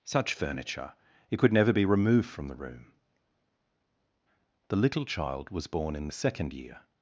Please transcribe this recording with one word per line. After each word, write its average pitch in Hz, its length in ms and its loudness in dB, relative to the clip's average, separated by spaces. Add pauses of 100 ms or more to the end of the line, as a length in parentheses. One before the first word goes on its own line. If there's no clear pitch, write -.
Such - 300 -2
furniture! 65 600 -8 (360)
It 110 100 -2
could 117 140 6
never 107 180 6
be 101 140 4
removed 104 440 4
from 71 200 -10
the 67 60 -10
room. 62 380 -14 (1800)
The 104 80 0
little 139 280 2
child 71 460 -6
was 87 160 -4
born 78 300 -4
in 73 120 -6
the 76 60 -8
second 87 420 -4
year. 62 260 -14 (220)